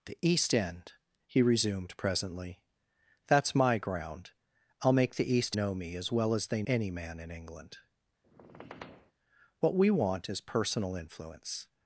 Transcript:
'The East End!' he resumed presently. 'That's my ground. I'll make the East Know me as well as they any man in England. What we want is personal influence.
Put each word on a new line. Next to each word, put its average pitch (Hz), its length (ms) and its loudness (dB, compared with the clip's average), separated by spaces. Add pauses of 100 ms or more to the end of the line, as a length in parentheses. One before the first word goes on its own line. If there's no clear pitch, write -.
'The - 160 -10
East 170 320 2
End!' 87 400 -2 (340)
he 127 160 4
resumed 107 540 2
presently. 90 640 -4 (640)
'That's - 280 2
my 127 240 4
ground. 85 520 -8 (500)
I'll 131 120 4
make 127 240 2
the 127 140 0
East 123 260 2
Know 101 200 0
me 87 220 -6
as 92 180 -6
well 113 200 2
as 107 140 -2
they 107 180 -2
any 113 240 0
man 82 300 -8
in 82 100 -12
England. 82 480 -14 (1800)
What 165 160 2
we 196 160 6
want 98 400 2
is 95 100 -6
personal 101 540 0
influence. 80 720 -12 (160)